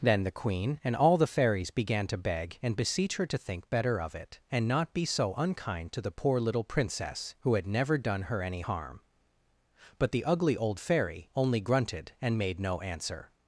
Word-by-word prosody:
Then 110 -5 +5
the 95 - -2
Queen 115 +9 -2
and 125 -2 0
all 160 +8 +8
the 155 -2 +5
fairies 110 -9 +2
began 110 -4 0
to - - -3
beg 85 -1 -4
and 120 -3 0
beseech 185 - +1
her 190 -3 0
to 135 - -1
think 95 -6 -9
better 120 -2 +1
of 80 - -7
it, - - -13
and 120 -4 +2
not 160 +7 +1
be 170 -1 0
so 100 - +1
unkind 115 - -3
to - - -5
the - - -4
poor 135 -3 +2
little 115 0 0
Princess, - - -3
who - - +3
had - - +1
never 135 +10 +2
done 105 -8 -2
her 105 0 -3
any 90 -1 -4
harm. 80 -7 -6 1.0
But - - +1
the 120 - +1
ugly 165 -4 +3
old 110 -4 -1
Fairy 165 - 0
only 130 -3 +3
grunted 120 +3 0
and 115 -3 +1
made 95 -1 -2
no 90 -3 -2
answer. 85 -5 -6
115 Hz, 205 wpm, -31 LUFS, 95-135 Hz, 1.0 s, all